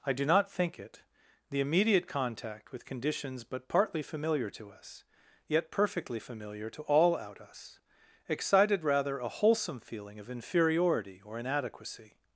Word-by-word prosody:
I 135 - +1
do 140 +2 -2
not 195 +6 +5
think 180 -3 -2
it; - - -15 0.5
the 140 - -1
immediate 180 +6 +4
contact 115 -5 -5
with 125 -3 -11
conditions 130 -1 -4
but 130 +2 -9
partly 185 -6 +2
familiar 150 -5 -2
to 105 -2 -13
us, - - -15 0.4
yet 160 +1 +1
perfectly 175 - -1
familiar 105 -1 -9
to - - -10
all 160 +4 +5
out - - -11
us, - - -16 0.5
excited 200 -2 +4
rather 140 -2 +1
a 120 - -4
wholesome 210 - +2
feeling 105 -2 -11
of 105 +2 -13
inferiority 160 - +1
or 110 +2 -9
inadequacy. 130 0 -5
140 Hz, 150 wpm, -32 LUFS, 120-170 Hz, 0.5 s, not